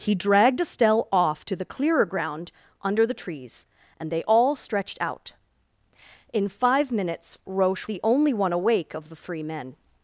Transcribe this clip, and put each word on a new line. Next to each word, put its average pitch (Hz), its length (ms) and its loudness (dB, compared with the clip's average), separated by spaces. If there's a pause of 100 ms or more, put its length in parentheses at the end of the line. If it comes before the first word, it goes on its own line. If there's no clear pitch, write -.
He 208 140 2
dragged 202 440 4
Estelle 226 520 2
off 175 340 2
to - 80 -4
the 160 100 -6
clearer 294 400 0
ground 170 460 -6 (320)
under 214 240 2
the 226 80 -6
trees, 139 520 -10 (340)
and 160 100 -6
they 165 140 -2
all 240 320 4
stretched - 440 -6
out. - 300 -6 (1040)
In 202 140 0
five 254 420 0
minutes 190 560 -4
Roche 190 400 0
the 208 180 -6
only 277 280 4
one 202 200 0
awake 180 420 0
of 156 160 -10
the 160 60 -14
three 165 260 -8
men. 151 320 -8 (300)